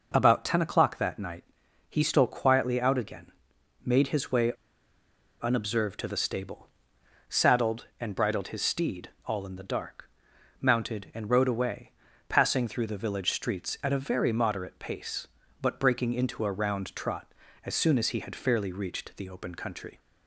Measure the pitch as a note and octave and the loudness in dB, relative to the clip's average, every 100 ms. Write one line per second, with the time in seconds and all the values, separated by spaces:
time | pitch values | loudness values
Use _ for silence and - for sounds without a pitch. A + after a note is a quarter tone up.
0 | _ C3 A#2 A2+ - - E3 - C#3+ - | _ 6 6 6 2 0 2 4 4 2
1 | F#2+ - F#2+ E2+ _ _ _ _ _ - | -4 -2 -8 -8 _ _ _ _ _ -2
2 | D3 D#3 B2+ - C3 C3 B2 B2 B2+ C3 | 2 4 2 4 4 4 2 2 2 0
3 | G#2 G2 - _ _ _ _ _ B2 B2 | -4 -12 -16 _ _ _ _ _ 2 4
4 | C#3+ D3 - B2 A#2 - _ _ _ _ | 4 0 0 0 0 -2 _ _ _ _
5 | _ _ _ _ A#2+ B2 G#2 A#2 G#2+ - | _ _ _ _ -2 -2 0 -2 -2 -4
6 | G2+ G2 - G2 F#2+ F#2+ - _ _ _ | -6 -4 -4 -4 -6 -12 -16 _ _ _
7 | _ _ _ - D3 B2 A2+ A#2 - _ | _ _ _ 2 4 4 2 -2 -10 _
8 | A2+ G2 G#2+ G#2 F#2+ G#2+ - - D#3+ F2+ | -6 0 0 0 -4 -6 -4 -2 -2 -4
9 | - _ - G#2+ G2 F#2+ F#2+ A#2+ F2+ - | -12 _ -4 -4 -4 -10 -4 -4 -4 -16
10 | - _ _ _ - _ C3 A#2 G#2+ G#2+ | -20 _ _ _ -20 _ 2 2 0 -8
11 | - A2+ G#2 B2 B2+ A#2 B2 G2+ - _ | -8 -10 2 4 4 0 -2 -4 -14 _
12 | _ _ _ - C3 C3+ A#2+ - A2 G2+ | _ _ _ 2 4 2 -2 -2 -4 -2
13 | G#2+ G2 F2 - - F#2 - - C#3 C#3 | -2 -2 -2 -2 -2 -2 -6 -6 -2 -2
14 | C#3 B3 D#3 A2+ A2 G2 F2+ _ - G2+ | 0 0 2 2 0 0 -6 _ -8 -8
15 | - - - _ _ _ C3 - C3+ A#2+ | -6 -10 -12 _ _ _ -4 2 2 2
16 | A#2+ A#2+ B2 - G#2+ F#2+ G#2 G2+ G2 - | -2 0 -2 0 -2 0 0 -2 -4 -6
17 | - E2+ - _ - - - - E3 C3 | -6 -6 -10 _ -20 -12 -8 0 2 2
18 | G#2+ A2 - - - A#2 G2 F#2 F#2+ - | 0 -4 -6 -4 0 0 0 -4 -6 -6
19 | - - F#2+ F#2 F#2 F2 G#2 F2 G2 - | -12 -12 -10 -8 -10 -8 -10 -10 -14 -16
20 | _ _ | _ _